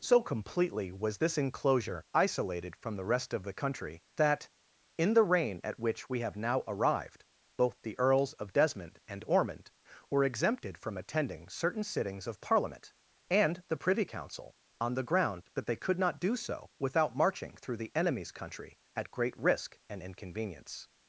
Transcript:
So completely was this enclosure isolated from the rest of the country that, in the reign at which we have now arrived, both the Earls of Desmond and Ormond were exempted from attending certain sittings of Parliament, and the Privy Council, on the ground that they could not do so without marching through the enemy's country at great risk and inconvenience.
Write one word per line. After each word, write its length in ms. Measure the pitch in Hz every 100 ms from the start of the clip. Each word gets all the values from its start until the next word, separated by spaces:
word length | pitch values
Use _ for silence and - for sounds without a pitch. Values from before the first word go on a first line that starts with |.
So 200 | - 240
completely 680 | 233 120 - - 180 101 95
was 280 | 92 107 107
this 180 | 165 156
enclosure 680 | 135 - 139 131 104 85 -
isolated 640 | 151 190 - 101 90 87
from 200 | - 120
the 100 | 101
rest 300 | 95 127 -
of 80 | 113
the 100 | 95
country 480 | - 139 139 85 82 _
that, 340 | - 151 147 - _ _ _ _ -
in 160 | 175
the 80 | 226
reign 400 | 196 175 127 92
at 160 | - -
which 300 | 113 110 -
we 120 | 127
have 140 | 117
now 280 | 98 117 131
arrived, 580 | - 101 127 120 - - - _ _
both 220 | - 123 -
the 140 | 113 -
Earls 340 | 131 135 139
of 180 | - 104
Desmond 460 | 139 151 101 85 - -
and 160 | 101 -
Ormond 420 | 180 117 80 - _ - - _
were 140 | 139
exempted 520 | 139 113 175 247 101
from 220 | 90 - 95
attending 520 | - 156 135 80 85
certain 340 | - 170 220
sittings 420 | 214 147 101 98
of 160 | 117 107
Parliament, 520 | - 220 98 65 - _ _ _ _
and 320 | 196 165 175 _
the 100 | 156
Privy 280 | - 190
Council, 500 | 175 107 71 - 53 _ _ _
on 140 | 120
the 140 | 123 123
ground 420 | 180 135 90 - -
that 100 | 117
they 100 | 113
could 240 | - 180
not 220 | 185 143
do 160 | 180 240
so 320 | - - - _
without 380 | 135 165 156 120
marching 400 | 175 - 78 -
through 200 | - 113
the 140 | 113
enemy's 380 | 160 180 117 87
country 480 | - 87 - 73 - _ -
at 160 | 110
great 240 | - 120 -
risk 440 | 143 135 - - -
and 120 | 101
inconvenience. 840 | 92 90 95 87 110 76 - - - _